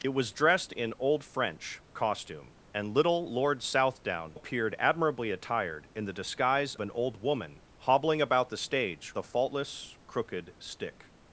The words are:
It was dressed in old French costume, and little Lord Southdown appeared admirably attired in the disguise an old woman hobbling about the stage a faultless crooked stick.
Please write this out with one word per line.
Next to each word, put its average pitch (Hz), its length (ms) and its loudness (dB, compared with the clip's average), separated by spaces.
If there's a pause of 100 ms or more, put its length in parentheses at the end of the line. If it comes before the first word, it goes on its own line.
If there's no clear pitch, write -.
It 131 60 0
was 131 220 0
dressed 170 400 4
in 113 260 -4
old 143 260 2
French - 600 -4 (100)
costume, 82 640 -2 (200)
and 104 200 -2
little 170 360 4
Lord 131 320 2
Southdown 92 760 0
appeared 110 460 -2
admirably 143 500 2
attired 92 680 -4
in 107 100 -4
the 98 80 -4
disguise 131 640 0
an 101 140 -6
old 117 280 -4
woman 110 420 -4 (160)
hobbling 151 420 4
about 127 300 2
the 110 60 -6
stage 107 600 -2
a 98 40 -2
faultless - 840 -4
crooked 90 520 -6
stick. - 500 -12 (240)